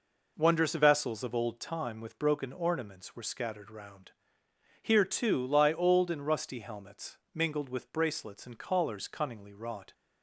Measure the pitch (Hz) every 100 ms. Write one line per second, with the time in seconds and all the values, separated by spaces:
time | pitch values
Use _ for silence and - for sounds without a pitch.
0 | _ _ _ - 160 165 156 156 147 147
1 | 127 110 123 117 117 113 - 165 131 110
2 | 113 _ 151 147 127 143 170 165 104 95
3 | - - 107 - 117 107 101 107 101 95
4 | 92 _ _ _ _ _ _ _ - 220
5 | 185 - 233 151 127 147 151 165 180 180
6 | 180 151 143 151 - 127 113 107 98 -
7 | - - _ 156 165 147 135 123 - 156
8 | 160 - 107 101 123 117 - 185 151 101
9 | - - 147 110 101 101 117 107 95 _
10 | _ _